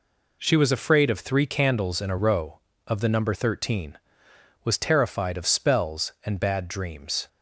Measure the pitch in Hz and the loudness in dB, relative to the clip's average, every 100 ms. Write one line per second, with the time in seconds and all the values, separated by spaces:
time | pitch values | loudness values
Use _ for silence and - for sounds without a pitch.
0 | _ _ _ _ - 160 139 127 - 151 | _ _ _ _ 2 4 4 2 4 4
1 | 139 101 - 135 147 - 139 120 92 90 | 4 0 0 0 0 0 2 2 -2 -4
2 | 98 92 107 95 78 - _ _ - 104 | -4 0 2 2 -2 -14 _ _ -6 -2
3 | 113 110 107 101 120 104 - 107 76 - | 0 0 0 0 -2 -2 -4 -4 -6 -14
4 | _ _ _ - _ _ - - - 156 | _ _ _ -20 _ _ -4 -4 2 2
5 | 120 - 90 90 85 - 151 123 82 78 | 2 -2 -4 -4 -2 0 2 2 0 -4
6 | - _ - 98 101 98 90 98 90 76 | -8 _ -6 -2 0 -2 -4 -8 -8 -10
7 | 71 - - _ | -8 -8 -8 _